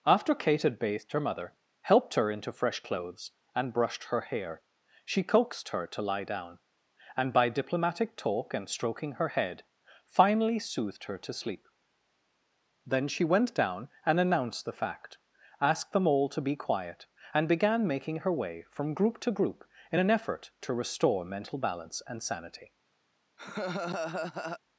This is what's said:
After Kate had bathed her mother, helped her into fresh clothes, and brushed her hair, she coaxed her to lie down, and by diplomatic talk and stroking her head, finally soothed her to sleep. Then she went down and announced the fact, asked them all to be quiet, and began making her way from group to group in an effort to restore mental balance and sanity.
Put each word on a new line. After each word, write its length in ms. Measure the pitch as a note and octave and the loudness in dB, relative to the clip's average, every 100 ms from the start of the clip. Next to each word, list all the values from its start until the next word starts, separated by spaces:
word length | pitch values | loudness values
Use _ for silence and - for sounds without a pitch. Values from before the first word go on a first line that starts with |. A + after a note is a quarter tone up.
After 280 | D3+ G3 - | 6 4 4
Kate 300 | D4 - D3+ | 2 2 4
had 160 | D3+ A2+ | 2 0
bathed 320 | G#2+ G#2 - | -2 -2 -4
her 80 | D3+ | -4
mother, 360 | C#3 E2+ F2 _ _ _ | -2 -4 -8 _ _ _
helped 340 | - G3+ - | 6 6 6
her 160 | - G#2+ | 0 0
into 200 | G#2+ - | -2 -8
fresh 280 | - A#2+ - | -2 -2 -2
clothes, 520 | - F#2 F2 F2 - _ _ | -6 -6 -6 -10 -16 _ _
and 200 | B2 C3 | -4 -2
brushed 320 | A#2 A#2 - | 0 0 -2
her 160 | - A#2 | -4 -4
hair, 420 | - A#2+ F2+ D#2+ _ _ _ _ | -2 -6 -6 -10 _ _ _ _
she 180 | - G3 | -2 -2
coaxed 460 | F#3 A3 B3 - - | 4 4 4 -6 -6
her 160 | F#2+ E2+ | -4 -4
to 140 | - | -4
lie 220 | G#2 G2 | -4 -4
down, 340 | G2 G2+ F2 F2 _ _ _ _ - | -4 -6 -8 -16 _ _ _ _ -8
and 160 | - C3 | -2 2
by 180 | B2 B2 | 4 4
diplomatic 680 | A#2+ - F3 E3+ - D#3+ | 0 -2 0 0 0 -4
talk 380 | - - G#2 - | -2 -2 -2 -2
and 140 | A2+ G2 | -6 -6
stroking 460 | - A#2 A2+ D3+ | -4 -2 -2 -8
her 160 | B2 E3 | -4 -2
head, 340 | - F#2+ E2+ _ _ _ - | 0 -2 -6 _ _ _ -20
finally 520 | _ - G3 G#3+ A3+ A#3 | _ 4 6 6 2 0
soothed 460 | - - G#2 - | -2 -2 -4 -6
her 160 | - F#2+ | -10 -8
to 140 | - | -8
sleep. 340 | B2 A2+ F#2 _ _ _ _ _ _ _ _ _ _ _ _ | -6 -6 -6 _ _ _ _ _ _ _ _ _ _ _ _
Then 240 | - C3 C#3+ | -2 0 0
she 160 | - | 0
went 300 | E3 F#3 B3 | 2 4 4
down 360 | - G2+ F#2 A#2 _ | 2 0 -2 -10 _
and 160 | - D#3+ | 2 2
announced 460 | F3+ E3+ A#2+ - | 4 2 0 -4
the 80 | - | -10
fact, 460 | - G#2+ - - - _ _ - _ | -4 -6 -6 -14 -20 _ _ -20 _
asked 340 | C#3+ D#3+ - | 2 2 0
them 140 | G3 F3+ | 2 4
all 220 | C#3 C#3 | 4 2
to 120 | - | 0
be 140 | C#3 | -2
quiet, 500 | D3 - G2+ F2+ - - _ - | -2 0 -2 -2 -12 -20 _ 0
and 160 | D3+ D#3 | 0 4
began 380 | E3 G#3+ A#3 | 4 4 4
making 320 | G3+ C#3 - D#3+ | 2 0 -2 -2
her 160 | F#3+ | 0
way 300 | D#3+ F#2 E2+ - | 0 -2 -4 -10
from 240 | - D3 | -4 -4
group 240 | D3 G#3+ A#3 | 2 2 2
to 120 | - | -4
group 360 | G3+ D3+ - - - - | 0 0 -2 -20 -20 -2
in 80 | E3 | 2
an 120 | F#3 | 4
effort 420 | A3 - D#2+ - _ | 2 0 -6 -8 _
to 120 | - | -4
restore 520 | A#2+ A#2 - D3+ G2 F2 | -2 -4 2 2 2 -4
mental 320 | G2 G2 C#3 | -8 -8 -4
balance 440 | A#2+ F2 E2 - - | -4 -4 -8 -12 -10
and 160 | A#2 | -10
sanity. 480 | - F2 E2+ - - _ _ _ _ _ _ _ - G#3 F#3+ F3+ F3 F3+ D#3+ E3 E3 F#3 E3 E3+ _ | -6 -8 -8 -16 -20 _ _ _ _ _ _ _ -12 -6 -6 -4 -6 -6 -6 -6 -6 -8 -10 -10 _